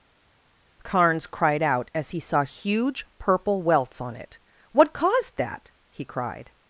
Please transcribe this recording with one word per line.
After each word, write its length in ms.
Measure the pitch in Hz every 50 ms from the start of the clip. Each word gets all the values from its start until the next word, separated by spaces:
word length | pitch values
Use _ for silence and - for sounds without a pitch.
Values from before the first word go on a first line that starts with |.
| _ _ _ _ _ _ _ _ _ _ _ _ _ _ _ _ -
Carnes 440 | - - 185 175 170 160 160 -
cried 360 | - - - 170 151 147 151 156
out 280 | 151 131 123 120 - -
as 180 | 160 147 -
he 80 | - 165
saw 240 | - - 170 147 143
huge 640 | - - - - 202 208 220 240 277 - - - _ _ _
purple 440 | - - 185 180 - 208 202 190 170
welts 380 | 165 165 143 131 - - -
on 140 | 123 123 110
it. 240 | 120 - _ - - _ _ _ _ _ _
"What 240 | - 247 320 302 _
caused 420 | - 302 370 440 523 427 - _
that?" 360 | - 123 117 - - _ - _ _ _ _
he 140 | _ - 135
cried. 480 | - - 135 123 113 - - 120 - _ _ _